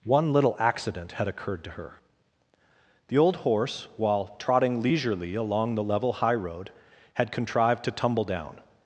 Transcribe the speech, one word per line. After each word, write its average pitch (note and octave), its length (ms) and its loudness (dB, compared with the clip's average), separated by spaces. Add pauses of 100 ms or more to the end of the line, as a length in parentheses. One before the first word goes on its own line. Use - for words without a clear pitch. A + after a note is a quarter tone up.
One D3 300 4
little C#3 240 4
accident G2+ 560 -2
had G#2 140 -2
occurred F#2 360 -6
to E2 80 -12
her. - 280 -14 (1080)
The C3 100 4
old F3+ 180 4
horse, A#2 500 0 (100)
while G#2 420 0
trotting B2+ 420 2
leisurely A2+ 540 0
along A2 400 -2
the G#2+ 80 0
level G#2 300 0
high A#2 220 2
road, F2+ 360 -8 (440)
had A#2 160 0
contrived A#2 520 0
to B2+ 80 -2
tumble A#2 320 0
down. F2 380 -6 (240)